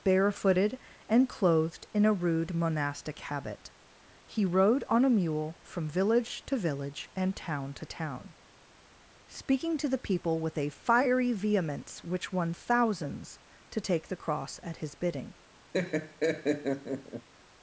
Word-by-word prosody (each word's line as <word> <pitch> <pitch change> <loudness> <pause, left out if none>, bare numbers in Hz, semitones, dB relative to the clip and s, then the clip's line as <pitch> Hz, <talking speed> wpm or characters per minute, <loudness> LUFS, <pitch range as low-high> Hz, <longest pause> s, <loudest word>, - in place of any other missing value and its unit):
Barefooted 195 +3 +4 0.3
and 250 +4 +6
clothed 165 -5 +2
in 210 0 +5
a 215 - +6
rude 170 -2 0
monastic 155 -3 -1
habit, 135 -8 -7 0.6
he 210 - 0
rode 190 +8 +5
on 230 +4 +6
a 270 - +5
mule 160 -6 +1
from 165 -3 -6
village 210 +9 +1
to 270 - 0
village 140 - -4
and 190 0 0
town 140 -4 -5
to - - -10
town, 150 -6 -8 0.9
speaking 310 +5 -1
to 290 - -1
the 265 -2 0
people 170 -7 0
with 160 0 -4
a 145 -1 0
fiery 245 - +3
vehemence 200 -8 -1
which 180 +2 -4
won 175 -2 0
thousands 210 -3 0 0.3
to 220 - -2
take 175 -5 -1
the 185 - -5
cross 150 -2 -4
at 165 -1 -8
his 150 -2 -8
bidding. 175 -1 -4
180 Hz, 135 wpm, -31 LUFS, 160-215 Hz, 0.9 s, and